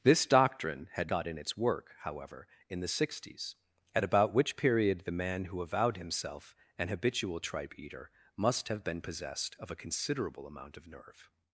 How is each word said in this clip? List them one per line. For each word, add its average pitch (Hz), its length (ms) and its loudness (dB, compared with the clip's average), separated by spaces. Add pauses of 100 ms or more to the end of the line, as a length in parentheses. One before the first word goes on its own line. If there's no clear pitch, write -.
This 147 220 8
doctrine 82 680 4
had 82 180 -2
got 85 180 0
in 80 100 -4
its 73 200 -10
work, 104 420 -2
however, 71 480 -10 (220)
in 90 100 -6
the 90 80 -4
'sixties, - 680 -6 (380)
at 107 100 4
about 101 300 6
which 127 220 2
period 107 460 4
the - 100 -6
man 92 340 -2
who 90 160 -6
avowed 101 360 0
himself 80 580 -8 (220)
an 101 100 -2
habitual 95 540 -2
tripe - 360 -6
eater 71 320 -14 (280)
must 113 320 2
have 107 140 -4
been 85 180 -2
possessed - 580 -8
of - 100 -12
a 82 60 -8
considerable 80 720 -6
amount 71 320 -14
of - 100 -18
nerve. - 440 -18 (240)